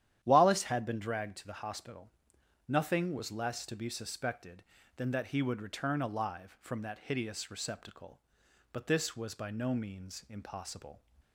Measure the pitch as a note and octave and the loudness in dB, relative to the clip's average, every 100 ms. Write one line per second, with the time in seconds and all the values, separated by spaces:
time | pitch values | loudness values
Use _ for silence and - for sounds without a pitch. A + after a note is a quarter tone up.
0 | _ _ - C#3+ F#3 F#3+ - B2 A2 A2+ | _ _ 8 10 10 8 2 0 0 -2
1 | G#2+ A2 G#2 G2+ G2 G2 G#2+ G#2 - F2+ | -2 -2 -4 -8 -12 -8 -6 -8 -10 -16
2 | - _ _ _ _ _ - C#3+ D#3 F3 | -18 _ _ _ _ _ 2 2 4 2
3 | F3+ C#3 - G#2+ A#2 A#2 - G#2+ A#2 - | 2 -2 -4 -2 -2 -2 -8 -6 -6 -6
4 | G#2+ - B2+ - F2+ F#2 - - - - | -8 -4 -4 -4 -14 -18 -20 -20 -20 -4
5 | D#3 B2+ - C#3 C3 A#2 G#2+ - C#3 D3 | 0 0 0 2 2 0 -4 -2 0 0
6 | A#2+ G#2+ G#2+ F2 F#2+ - - A#2 G#2+ G#2+ | 0 0 -2 -2 -14 -20 -6 -4 -4 -8
7 | - C3 A2 G2+ - G2+ - G#2+ - - | -4 -2 -2 -6 -8 -6 -6 -6 -12 -16
8 | F2 - _ _ _ _ _ A#2+ - D#3+ | -16 -18 _ _ _ _ _ -8 2 2
9 | - - A2+ - G#2 G#2+ B2 B2 G#2 F#2+ | 2 -4 -6 -4 -4 -2 0 0 -2 -8
10 | F#2 - - G#2 G2 G2 F2 - D2 D2 | -10 -12 -12 -12 -8 -8 -8 -10 -14 -18
11 | _ - _ | _ -20 _